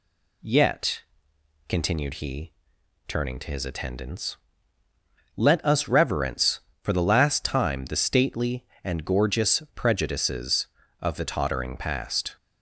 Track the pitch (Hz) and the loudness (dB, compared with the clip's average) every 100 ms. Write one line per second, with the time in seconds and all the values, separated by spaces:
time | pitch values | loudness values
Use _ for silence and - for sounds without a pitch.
0 | _ _ _ _ 113 127 131 - - - | _ _ _ _ 2 4 4 2 -6 -6
1 | _ _ _ _ _ _ - 87 76 80 | _ _ _ _ _ _ -2 0 0 -2
2 | 69 - 73 69 80 _ _ _ _ _ | -2 -4 -6 -6 -8 _ _ _ _ _
3 | - - 69 65 - 69 67 - 65 62 | -8 -4 -4 -6 -6 -6 -6 -6 -8 -6
4 | 67 92 - - _ _ _ _ _ _ | -8 -8 -8 -10 _ _ _ _ _ _
5 | _ _ _ - 120 170 151 147 - 127 | _ _ _ 2 4 4 4 2 4 4
6 | 151 82 67 - - - _ _ - 90 | 4 2 -2 0 -2 -2 _ _ 0 2
7 | 87 113 147 - - 135 90 67 67 - | 4 4 4 0 -2 0 0 -2 -4 -4
8 | - 127 127 117 120 123 _ _ 101 85 | 2 2 2 0 -2 -4 _ _ -4 -4
9 | 78 95 107 110 110 - 156 - 120 104 | 2 2 2 2 0 0 -4 -2 0 2
10 | 73 71 - 62 64 - - _ _ _ | 0 -2 -2 -4 -2 -4 -4 _ _ _
11 | 87 80 80 - 69 65 64 65 - 69 | -4 -2 -4 -2 0 -2 -4 -6 -4 -4
12 | 57 - - - _ _ | -4 -6 -6 -14 _ _